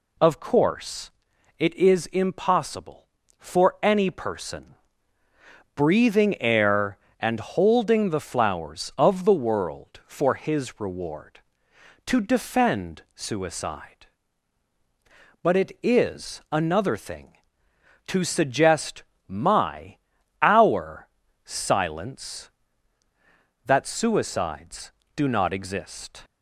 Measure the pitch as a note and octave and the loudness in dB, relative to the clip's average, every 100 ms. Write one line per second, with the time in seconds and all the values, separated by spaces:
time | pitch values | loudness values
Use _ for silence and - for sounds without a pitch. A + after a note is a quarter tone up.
0 | _ _ E3 - - A3+ G#2 D2+ - - | _ _ 2 2 0 2 2 -2 -12 -14
1 | - _ _ _ _ _ E3 - F#3 F#3 | -16 _ _ _ _ _ -4 2 4 4
2 | - F#3 F#3+ - - F3+ C#3 G2 E2 - | 0 -4 -4 -4 0 0 -2 -12 -14 -20
3 | _ _ _ _ - F3+ F#3 - G3+ G#3 | _ _ _ _ -2 4 4 4 0 2
4 | F#3+ - G#2 E2+ - D#2 C2+ - _ _ | 0 -2 -10 -8 -12 -12 -16 -20 _ _
5 | _ _ _ _ - - _ - D3 G#3 | _ _ _ _ -20 -20 _ 0 2 4
6 | A#3+ G3 G#3 - A#2 A2+ G#2 G2+ G2+ - | 4 4 2 0 2 4 4 2 -2 -8
7 | _ _ A2+ A2+ - - G3+ A#3+ G#3 A3+ | _ _ -4 -4 -6 2 4 2 2 0
8 | G#3 D#3 - B2+ A2 F2+ D2+ D#2+ - - | 2 -4 -4 0 0 0 -8 -12 -12 2
9 | D#3+ F#3 F#3 F#3 A#2 G#2+ F2 C#2+ - - | 2 4 2 2 2 0 -2 -6 -16 -20
10 | _ - C3+ - - D3+ B2+ - G2+ F2+ | _ -2 0 0 -2 -4 -4 -8 -8 -6
11 | E2+ D2+ D2 - _ _ _ _ - _ | -8 -10 -16 -20 _ _ _ _ -20 _
12 | - C4 G3 B3+ - B3 A#3+ A#2 F2 D#2 | -2 -2 2 -2 0 0 0 0 -6 -14
13 | _ - - G#2+ F#2 - F2 D2 - _ | _ -14 -8 -6 -6 -6 -8 -8 -16 _
14 | - _ _ _ _ _ _ _ _ _ | -20 _ _ _ _ _ _ _ _ _
15 | _ _ - _ E3 F#3 F#3+ - - A#3+ | _ _ -20 _ 0 2 0 -4 2 2
16 | G2+ D2+ - - _ D3+ D#3+ F#3 F#3+ G#2+ | 2 -4 -14 -16 _ -2 0 0 0 -4
17 | - D#2 C#2 _ _ _ _ _ _ _ | -8 -14 -14 _ _ _ _ _ _ _
18 | - F#3+ F3 - C#3+ A#2+ D#3+ D#3+ - - | -6 -4 -2 -2 -2 4 4 4 -2 -16
19 | _ _ _ F#2+ D#3+ G#3 F2 D2+ F2+ _ | _ _ _ -2 2 2 0 -6 -18 _
20 | _ _ _ _ D#3 G#3+ G3+ G2+ D#2 D#2+ | _ _ _ _ 4 6 6 2 -4 -16
21 | - _ _ _ - - - G#2+ F2 D#2 | -20 _ _ _ -14 -12 -2 0 0 -4
22 | G2+ C3 - - - _ _ _ _ _ | -12 -14 -16 -16 -18 _ _ _ _ _
23 | _ _ _ _ _ _ - C3+ - - | _ _ _ _ _ _ 2 2 2 -4
24 | A#3 G3+ A2+ - E2+ D2 E2+ - - _ | 0 0 -2 -4 -4 -6 -16 -20 -20 _
25 | _ - C#3+ A2+ F2 F#2+ F#2+ G2 D2+ - | _ -4 0 2 0 -2 -6 -8 -10 -18
26 | - - - _ | -18 -20 -20 _